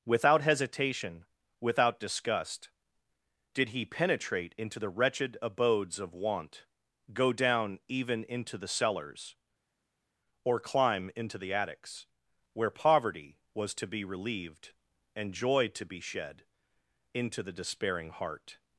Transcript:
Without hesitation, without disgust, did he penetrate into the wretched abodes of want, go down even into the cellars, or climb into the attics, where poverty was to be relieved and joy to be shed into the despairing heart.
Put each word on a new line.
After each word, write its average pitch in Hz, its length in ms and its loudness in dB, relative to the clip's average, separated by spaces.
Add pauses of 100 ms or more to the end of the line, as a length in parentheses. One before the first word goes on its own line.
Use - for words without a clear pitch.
Without 143 360 6
hesitation, 135 840 0 (340)
without 117 400 4
disgust, - 680 -4 (840)
did 131 160 2
he 117 160 -4
penetrate 110 720 -2
into 110 220 -6
the 107 100 -2
wretched 123 540 0
abodes 104 560 2
of 87 160 -8
want, 92 500 -4 (480)
go 127 180 4
down 117 460 2 (100)
even 123 360 -2
into 117 340 -8
the 92 100 -8
cellars, 87 680 -2 (1080)
or 123 160 2
climb 107 560 2
into 113 220 -6
the 95 160 -4
attics, - 520 -4 (460)
where 113 180 0
poverty 101 680 2 (160)
was 107 220 -4
to 107 120 -6
be 101 160 -4
relieved 92 680 -8 (420)
and 104 180 -6
joy 123 360 2
to - 180 -8
be 87 140 -12
shed 78 460 -10 (680)
into 120 300 -4
the 92 100 -8
despairing 87 560 -4
heart. - 480 -10 (220)